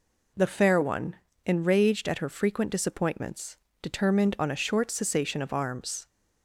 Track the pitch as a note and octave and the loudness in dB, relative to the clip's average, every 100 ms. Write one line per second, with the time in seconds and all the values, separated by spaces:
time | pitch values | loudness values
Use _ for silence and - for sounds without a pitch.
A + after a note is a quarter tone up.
0 | _ _ _ - F#3 - G3 F3+ D3+ - | _ _ _ 0 0 4 4 6 2 -2
1 | - - _ _ - F3 E3+ G3 G#3+ G#3 | -6 -8 _ _ 0 2 4 6 4 2
2 | - D#3+ C#3+ - G3+ G#3 A3 F#3 - - | -4 -4 -6 0 -2 0 -4 -2 -4 -2
3 | E3 - - - - - _ _ E3 - | -2 -2 -10 -10 -14 -16 _ _ -12 -2
4 | G3 G3+ G3+ - D3+ C3+ - G#3+ A#3 - | 2 4 2 0 -4 -2 -2 -2 -2 -4
5 | G#3+ D#3 C#3+ D3+ C3+ C#3 C3+ B2+ - - | -2 -2 -2 -6 -4 -4 -4 -6 -10 -10
6 | - _ _ _ | -14 _ _ _